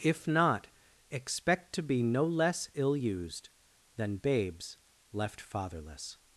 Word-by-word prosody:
If 160 0 +2
not, 165 +1 +5 0.4
expect 175 +6 0
to 185 - -2
be 135 -5 +1
no 120 +5 +3
less 170 +1 +2
Ill 140 0 +2
used, 95 - -4 0.5
than 105 -3 -2
babes 95 -7 -1 0.3
left 105 0 -4
fatherless. 80 -7 -8
130 Hz, 125 wpm, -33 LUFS, 100-160 Hz, 0.5 s, not